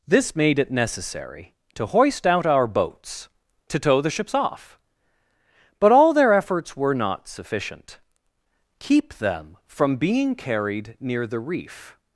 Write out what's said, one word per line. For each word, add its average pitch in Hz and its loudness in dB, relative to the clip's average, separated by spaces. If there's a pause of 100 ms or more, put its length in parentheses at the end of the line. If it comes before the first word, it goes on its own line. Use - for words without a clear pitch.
This 247 2
made 151 2
it 135 -2
necessary 87 -6 (220)
to 117 -4
hoist 262 2
out 175 2
our 139 4
boats - -4 (400)
to 156 -4
tow 139 2
the 156 -2
ships - -6
off; - -6 (1000)
but 208 6
all 302 6
their 277 4
efforts 185 -2
were 139 0
not 104 -4
sufficient - -10 (840)
keep - 0
them 85 -4 (100)
from 139 0
being 240 0
carried 107 -6
near 123 -4
the 113 -6
reef. - -12 (200)